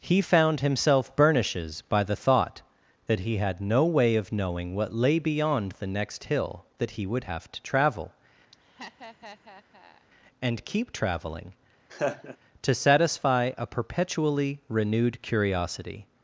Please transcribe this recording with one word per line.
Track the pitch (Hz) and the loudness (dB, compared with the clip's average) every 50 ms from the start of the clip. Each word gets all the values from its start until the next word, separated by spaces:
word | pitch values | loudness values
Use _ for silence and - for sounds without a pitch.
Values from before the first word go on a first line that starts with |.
| - | 0
He | - 170 196 | 2 2 2
found | 185 - - 165 160 156 156 139 | 4 4 4 4 6 4 2 2
himself | 135 139 139 - - 156 139 135 127 - - | 0 0 0 2 4 4 4 4 2 0 4
burnishes | - 147 160 156 127 104 - - 92 82 80 78 - _ | 6 6 6 6 4 2 0 -4 -6 -6 -6 -10 -14 _
by | _ 110 104 101 | _ 0 0 2
the | 95 104 | 0 -2
thought | - - 135 131 117 87 82 - - - _ _ _ _ _ _ _ _ | 0 2 4 4 4 2 0 -6 -18 -20 _ _ _ _ _ _ _ _
that | - 113 95 | -2 -2 0
he | 90 110 113 | 0 -2 -2
had | 98 104 98 90 87 | 0 0 0 -2 -2
no | 101 98 110 127 156 | -2 2 2 2 2
way | 175 165 147 123 117 113 | 4 4 4 4 4 2
of | 110 101 - | 2 0 -2
knowing | 113 104 98 90 87 87 87 87 92 | -2 -2 -2 -2 -2 -4 -4 -4 -2
what | 101 107 - 101 | -4 -4 -4 -2
lay | 113 123 139 156 165 | 0 2 2 2 2
beyond | 151 160 151 147 151 156 147 120 101 95 95 | 0 -2 -2 0 0 0 0 -2 -2 -4 -6
the | - 101 | -6 -6
next | 95 95 101 104 - - - - | -4 -4 -4 -4 -6 -8 -16 -6
hill | - 151 135 87 85 - 90 - _ _ _ | -4 -2 -2 -2 -4 -6 -14 -18 _ _ _
that | 123 107 | -6 -6
he | - - 98 | -4 -6 -6
would | 95 113 127 | -4 -4 -6
have | - - 87 80 - - | -6 -6 -10 -10 -10 -12
to | - - | -18 -16
travel, | - - - 135 143 151 117 101 78 85 _ _ _ _ _ _ _ _ - _ _ _ _ - 247 196 _ _ 247 226 226 _ 233 214 202 _ _ 226 190 196 _ _ _ 196 170 85 - _ _ _ _ _ _ - _ _ | -10 -2 0 2 2 2 0 -4 -12 -12 _ _ _ _ _ _ _ _ -20 _ _ _ _ -18 -18 -18 _ _ -20 -20 -18 _ -20 -20 -20 _ _ -20 -20 -20 _ _ _ -20 -20 -20 -20 _ _ _ _ _ _ -20 _ _
and | 127 123 117 107 - | -6 -6 -6 -6 -10
keep | - - 208 240 - | -6 -6 -6 -6 -6
traveling, | - - 113 95 85 78 - 80 80 85 87 92 - _ _ _ _ _ _ _ - - 147 139 - - - 139 127 _ _ _ _ _ | -6 -4 -2 -2 -2 -4 -6 -8 -10 -10 -12 -16 -20 _ _ _ _ _ _ _ -6 -4 -4 -4 -4 -6 -16 -18 -18 _ _ _ _ _
to | - - | -2 -2
satisfy | 127 - - 143 139 151 170 160 - - - 139 127 123 123 127 - - | -2 2 6 6 6 6 6 2 0 -2 0 0 2 2 0 -2 -2 -6
a | 113 | -10
perpetually | - - - 117 _ - - 180 - - - 156 151 147 143 143 139 143 143 _ _ | -6 -4 -6 -6 _ -4 -4 -4 -2 -2 0 0 0 0 0 -2 -2 -4 -8 _ _
renewed | 113 110 107 104 110 113 120 120 117 - | -2 0 0 2 2 2 2 0 0 -4
curiosity. | - - 120 107 104 101 95 90 87 85 - - - 90 92 101 104 _ _ _ | -6 -2 0 2 2 2 2 0 -2 -2 -6 -10 -10 -12 -14 -14 -16 _ _ _